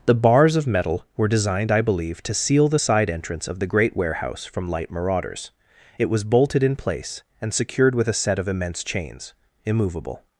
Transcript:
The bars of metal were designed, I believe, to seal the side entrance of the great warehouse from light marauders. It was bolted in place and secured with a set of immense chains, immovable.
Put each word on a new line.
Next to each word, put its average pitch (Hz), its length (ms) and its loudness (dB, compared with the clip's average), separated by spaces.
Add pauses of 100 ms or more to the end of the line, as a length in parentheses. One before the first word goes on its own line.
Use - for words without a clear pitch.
The 120 80 6
bars 123 400 6
of 151 100 0
metal 90 400 -2 (100)
were 107 120 2
designed, 104 440 0
I 110 100 4
believe, 85 420 -2
to 113 100 -6
seal 143 340 2
the 151 120 2
side 107 340 2
entrance 82 380 -6
of 92 100 -6
the 95 80 -2
great 107 300 2
warehouse 80 480 -4
from 90 240 -6
light 82 240 -6
marauders. 87 580 -4 (480)
It 107 120 0
was 107 140 0
bolted 127 380 2
in 135 140 0
place - 460 -8 (180)
and 107 140 -4
secured 131 400 2
with 117 140 2
a 107 120 -2
set 98 180 0
of 95 100 -4
immense 90 360 -4
chains, 67 480 -8 (320)
immovable. 85 580 -2 (180)